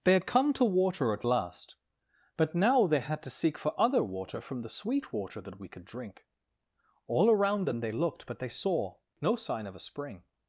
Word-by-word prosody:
They 185 Hz, -, +7 dB
had 185 Hz, -1 st, +3 dB
come 270 Hz, +4 st, +3 dB
to 260 Hz, -2 st, +3 dB
water 185 Hz, -, +2 dB
at 105 Hz, -, -6 dB
last, 120 Hz, -8 st, -1 dB, 0.6 s
but 160 Hz, +1 st, +1 dB
now 225 Hz, +4 st, +5 dB
they 150 Hz, -3 st, +2 dB
had 155 Hz, +3 st, -4 dB
to 130 Hz, -, -7 dB
seek 155 Hz, +4 st, 0 dB
for 150 Hz, -, -2 dB
other 250 Hz, +3 st, +4 dB
water 95 Hz, -1 st, -6 dB
from 130 Hz, -3 st, -7 dB
the 115 Hz, -, -9 dB
sweet 270 Hz, +6 st, -2 dB
water 100 Hz, +2 st, -5 dB
that 95 Hz, 0 st, -13 dB
we 95 Hz, -, -11 dB
could 90 Hz, 0 st, -15 dB
drink. 110 Hz, -3 st, -11 dB, 0.8 s
All 210 Hz, +7 st, +4 dB
around 200 Hz, -2 st, +3 dB
them 120 Hz, 0 st, -2 dB
they 115 Hz, -, -2 dB
looked, 165 Hz, +8 st, -2 dB
but -, -, -9 dB
they 125 Hz, -, -5 dB
saw 180 Hz, +8 st, -1 dB, 0.2 s
no 220 Hz, -, +2 dB
sign 170 Hz, -, -3 dB
of 95 Hz, -, -11 dB
a -, -, -11 dB
spring. 140 Hz, -11 st, -5 dB
150 Hz, 210 wpm, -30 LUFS, -, 0.8 s, They